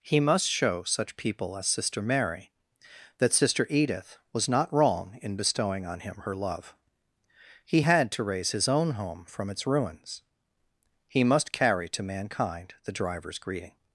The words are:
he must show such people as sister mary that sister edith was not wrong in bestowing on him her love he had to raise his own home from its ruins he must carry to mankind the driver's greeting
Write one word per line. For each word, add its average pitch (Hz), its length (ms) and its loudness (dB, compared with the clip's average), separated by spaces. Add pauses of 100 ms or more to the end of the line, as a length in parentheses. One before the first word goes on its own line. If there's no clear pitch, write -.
he - 180 2
must 151 300 4
show 90 340 0
such - 320 -4
people 98 400 -4
as 95 120 -6
sister - 340 -2
mary 104 500 -2 (680)
that 123 140 4
sister - 360 4
edith 139 480 0 (160)
was 113 160 0
not 131 240 2
wrong 101 480 2
in 104 140 -6
bestowing 98 500 -2
on 87 140 -8
him 98 240 -12
her 98 140 -6
love 92 360 -6 (920)
he 165 160 4
had 156 340 4
to 120 120 -4
raise 95 280 -2
his 104 160 0
own 151 240 2
home 92 320 -6
from - 240 -8
its - 180 -8
ruins 135 560 -2 (840)
he 127 160 2
must 139 260 4
carry 95 380 2
to - 140 -6
mankind 95 720 -6 (100)
the 107 80 -6
driver's 87 460 -6
greeting 90 360 -8 (200)